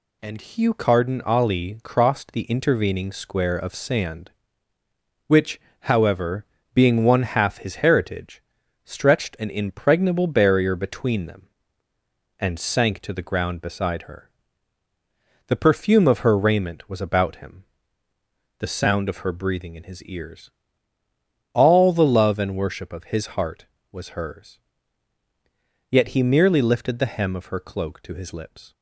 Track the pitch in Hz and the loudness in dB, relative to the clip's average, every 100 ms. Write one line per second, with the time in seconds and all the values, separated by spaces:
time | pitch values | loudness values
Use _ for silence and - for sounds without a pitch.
0 | _ _ 107 107 - - 233 226 - 120 | _ _ -14 -14 -12 -2 -2 0 2 4
1 | 123 131 - 120 120 90 90 110 - - | 2 -4 0 0 2 0 -4 -10 -4 2
2 | 120 143 - - - 123 151 120 104 95 | 2 0 -8 -8 -4 -2 0 0 0 -2
3 | 95 - - 95 90 87 90 - - 120 | -6 -10 -6 -2 -2 -2 -6 -10 -6 -4
4 | 87 82 87 _ _ _ _ _ _ _ | -4 -8 -18 _ _ _ _ _ _ _
5 | _ _ _ 151 151 - _ _ - 117 | _ _ _ 2 2 -14 _ _ 0 2
6 | 107 90 85 98 - _ _ - 127 117 | 2 0 -4 -6 -10 _ _ 2 4 4
7 | 117 123 123 113 101 - 95 - 165 139 | 4 2 2 0 -2 -4 -14 -2 2 2
8 | - 90 87 - _ _ _ _ _ - | 0 -14 -16 -20 _ _ _ _ _ 0
9 | 139 156 - - 107 98 101 - - 165 | 2 2 0 -8 -8 -6 -6 -2 2 2
10 | 185 175 180 127 101 95 92 90 95 - | 2 0 0 2 4 2 0 -2 -6 -6
11 | 131 110 80 85 _ _ _ _ _ _ | -4 -4 -6 -14 _ _ _ _ _ _
12 | _ _ _ _ 98 82 - - 113 92 | _ _ _ _ -6 -4 -4 0 0 -2
13 | - 92 87 92 87 87 87 - 92 85 | -8 -10 -4 -4 -4 -6 -10 -4 -4 -4
14 | - 76 _ _ _ _ _ _ _ _ | -10 -20 _ _ _ _ _ _ _ _
15 | _ _ _ _ _ 127 - 151 - 220 | _ _ _ _ _ 2 2 2 4 4
16 | 160 120 120 104 104 107 90 82 - 92 | 6 4 2 2 2 0 -2 -10 -14 -10
17 | 95 92 87 - 87 92 _ _ _ _ | -2 0 0 -4 -20 -20 _ _ _ _
18 | _ _ _ _ _ _ 104 - 117 101 | _ _ _ _ _ _ -10 -2 0 0
19 | 98 - 95 87 95 92 90 82 - 90 | -2 -4 -6 -4 -4 -4 -8 -16 -16 -18
20 | - 90 78 - - _ _ _ _ _ | -12 -12 -12 -16 -20 _ _ _ _ _
21 | _ _ _ _ _ 120 143 180 185 170 | _ _ _ _ _ 4 6 6 4 4
22 | 151 120 107 104 98 95 98 - 92 85 | 4 6 4 2 -4 -2 -4 -6 -12 -12
23 | - 110 - - 82 - _ _ _ 92 | -6 -6 -4 -4 -4 -8 _ _ _ -14
24 | - - 80 - - _ _ _ _ _ | -12 -10 -10 -10 -20 _ _ _ _ _
25 | _ _ _ _ _ _ _ _ _ 127 | _ _ _ _ _ _ _ _ _ 2
26 | 117 131 123 139 190 165 117 120 - 123 | 2 0 2 4 4 2 2 0 -2 -4
27 | 131 - 95 92 - 95 - - 80 - | -6 -4 -4 -4 -8 -10 -8 -8 -8 -10
28 | - 85 90 85 76 - - _ | -14 -12 -10 -12 -14 -20 -20 _